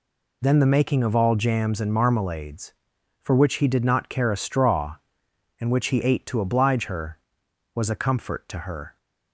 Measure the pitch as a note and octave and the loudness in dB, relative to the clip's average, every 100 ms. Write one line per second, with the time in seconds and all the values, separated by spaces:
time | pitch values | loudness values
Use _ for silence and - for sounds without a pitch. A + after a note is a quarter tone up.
0 | _ _ _ _ C3 D3 C3+ C#3 C#3+ C#3 | _ _ _ _ 2 4 4 4 2 0
1 | A#2 A#2 A#2 A2+ A2+ A2+ A2 G#2 G#2+ G#2+ | 2 2 2 2 0 0 -2 -2 -2 2
2 | A#2+ A#2 F#2+ D#2+ D2+ D2 - _ _ _ | 2 2 -2 -6 -10 -14 -18 _ _ _
3 | _ _ - C3 C#3+ - C#3 B2+ B2 B2 | _ _ 0 4 4 2 0 2 0 0
4 | - - A#2+ G2+ - C3+ B2+ E2 D2 D2+ | -2 -2 0 -2 -4 0 2 2 -4 -10
5 | _ _ _ _ _ _ A#2 B2+ - B2 | _ _ _ _ _ _ -2 -2 0 0
6 | B2+ B2+ - A#2+ F#2+ B2 C3+ C3 - F2 | 0 -2 -2 -4 -2 0 2 0 -4 -6
7 | D#2+ D#2+ _ _ _ _ _ - G#2+ G#2+ | -8 -12 _ _ _ _ _ -6 -4 -2
8 | C3+ C3 - D#2 - E2+ E2+ D#2+ D2 _ | -2 -2 -4 -8 -8 -10 -8 -10 -12 _
9 | _ _ _ | _ _ _